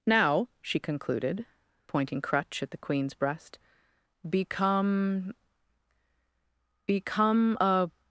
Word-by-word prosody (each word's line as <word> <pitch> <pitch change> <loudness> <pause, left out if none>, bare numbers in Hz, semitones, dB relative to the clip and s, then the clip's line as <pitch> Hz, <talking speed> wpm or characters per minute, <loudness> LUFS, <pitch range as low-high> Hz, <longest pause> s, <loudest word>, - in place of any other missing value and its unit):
"Now," 225 -3 +5
she 160 - -1
concluded, 150 - -3 0.4
pointing 140 -2 -2
crutch 140 -1 -1
at 135 - -8
the - - -11
Queen's 135 -2 -2
breast, 140 +4 -4 0.7
"become 195 +2 +1 1.5
become 215 +3 +3
a 185 -2 +4
190 Hz, 90 wpm, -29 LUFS, 145-200 Hz, 1.5 s, Now